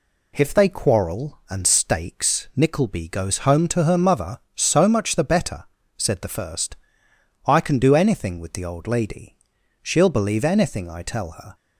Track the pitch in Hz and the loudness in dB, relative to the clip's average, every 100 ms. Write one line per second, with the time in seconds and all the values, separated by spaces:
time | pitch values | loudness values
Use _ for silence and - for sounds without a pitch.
0 | _ _ _ - 139 - 196 - 147 113 | _ _ _ -2 2 4 2 2 2 2
1 | 87 95 147 - _ 95 87 - - 90 | 2 -4 -8 -12 _ -4 0 0 0 -4
2 | 82 _ - - - - 160 - 120 90 | -4 _ -4 -4 -6 0 0 0 -4 -4
3 | 82 101 95 - 143 147 170 180 160 180 | -6 -6 -4 -2 2 2 2 0 2 2
4 | 185 151 85 117 _ - - 147 196 226 | 2 2 -4 -10 _ -4 0 4 4 2
5 | - - 143 165 - 78 - _ _ _ | 0 -2 0 0 -2 -10 -16 _ _ _
6 | - 98 - - 82 82 - - _ _ | -4 -4 -6 -10 -10 -8 -8 -10 _ _
7 | _ _ _ _ - 151 - 135 131 147 | _ _ _ _ 2 2 2 2 6 6
8 | 208 190 98 87 82 - 87 87 107 120 | 4 0 -4 -8 -10 -8 -8 -8 -4 -2
9 | 107 - - _ _ _ _ _ - 156 | -2 -8 -18 _ _ _ _ _ -2 2
10 | 185 120 101 107 151 202 165 107 85 82 | 4 2 0 0 2 2 0 -2 -10 -10
11 | - 117 85 - - - _ | -8 -6 -8 -12 -20 -20 _